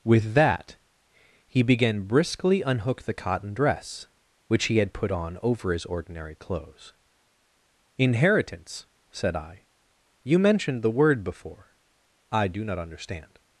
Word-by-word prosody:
With 115 -1 +4
that 155 +3 +3 0.7
he 125 - +2
began 115 -5 +2
briskly 180 - +2
unhook 130 -1 -2
the 110 - -4
cotton 95 +2 -5
dress - - -2 0.4
which 115 +1 +2
he 115 - +1
had 100 -4 +2
put 110 -3 -4
on 85 -1 -5
over 115 -6 -1
his 85 - -5
ordinary 80 -2 -9
clothes. - - -11 1.0
"Inheritance!" 125 -3 +1 0.2
said - - -3
I. - - -11 0.6
"You 165 +7 +4
mentioned 190 - +3
the 110 - +2
word 145 -2 +4
before. 90 -1 -13 0.5
I 110 -2 +2
do 100 +3 -7
not 95 -5 -5
understand." 80 -2 -12
110 Hz, 130 wpm, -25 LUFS, 95-130 Hz, 1.0 s, With